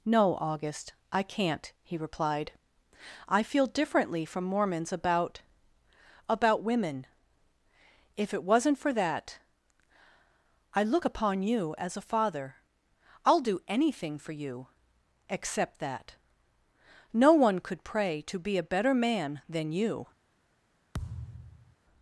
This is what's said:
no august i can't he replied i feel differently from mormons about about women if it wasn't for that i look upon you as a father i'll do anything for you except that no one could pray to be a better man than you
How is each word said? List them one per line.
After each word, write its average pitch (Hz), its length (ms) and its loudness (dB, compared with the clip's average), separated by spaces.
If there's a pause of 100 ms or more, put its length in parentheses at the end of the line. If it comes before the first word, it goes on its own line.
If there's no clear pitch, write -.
no 214 320 6
august 151 560 -4 (180)
i 190 100 0
can't 190 520 -4 (100)
he - 120 -8
replied 151 580 -4 (760)
i 202 160 2
feel 269 240 2
differently 247 580 0
from 175 180 -6
mormons 185 480 0
about 175 500 0 (840)
about 220 360 2
women 185 420 -2 (1120)
if 208 160 -2
it 165 100 -4
wasn't 240 360 4
for 294 140 -2
that 175 440 -2 (1400)
i 202 100 2
look 247 220 2
upon 196 380 0
you 190 360 0
as 180 200 -6
a 196 100 -12
father 160 480 -2 (720)
i'll 311 160 6
do 214 260 0
anything 196 500 0
for - 140 -12
you 135 360 -8 (600)
except - 520 -4
that 131 360 -6 (960)
no 269 220 8
one 220 260 6
could - 240 -10
pray 180 380 -2
to - 180 -8
be 196 160 -4
a 170 80 0
better 214 300 2
man 208 560 0
than 160 200 -2
you 165 360 -2 (2000)